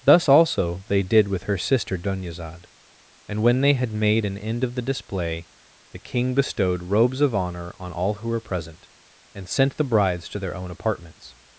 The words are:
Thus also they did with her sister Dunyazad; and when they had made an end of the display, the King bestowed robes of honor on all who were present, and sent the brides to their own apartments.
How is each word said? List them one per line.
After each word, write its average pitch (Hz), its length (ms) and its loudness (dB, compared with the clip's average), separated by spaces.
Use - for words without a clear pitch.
Thus 160 240 6
also 98 600 4
they 101 160 2
did 104 240 4
with 98 160 -2
her 101 140 -2
sister 107 400 -2
Dunyazad; 87 680 -6
and 107 160 -2
when 120 180 4
they 143 120 4
had 120 180 0
made 107 340 2
an 98 120 -4
end 113 280 -4
of 123 100 -4
the 123 80 -4
display, 87 680 -4
the - 80 -14
King 127 360 -2
bestowed 92 500 0
robes 117 360 2
of 135 140 2
honor 90 440 -4
on 90 140 -8
all 95 220 -2
who 104 140 -8
were 117 120 -2
present, 82 480 -8
and 95 140 -10
sent 135 280 0
the 151 80 0
brides 98 460 2
to 101 100 -6
their 87 160 -4
own 92 140 -6
apartments. 87 680 -6